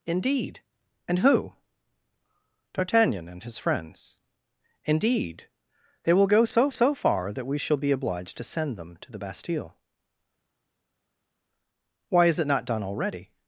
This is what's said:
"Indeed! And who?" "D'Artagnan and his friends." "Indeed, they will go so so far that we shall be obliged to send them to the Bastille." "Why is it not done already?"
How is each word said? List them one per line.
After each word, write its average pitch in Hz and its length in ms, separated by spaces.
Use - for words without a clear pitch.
"Indeed! 185 560
And 180 120
who?" 208 360
"D'Artagnan 180 540
and 90 160
his 117 140
friends." 90 600
"Indeed, 156 640
they 170 100
will 196 140
go 214 180
so 262 260
so 269 260
far 101 380
that 120 140
we 139 120
shall 147 180
be 143 160
obliged 101 460
to 120 60
send 151 320
them 87 220
to - 140
the 110 60
Bastille." 98 580
"Why 175 160
is 165 140
it 147 80
not 139 180
done 110 180
already?" 98 480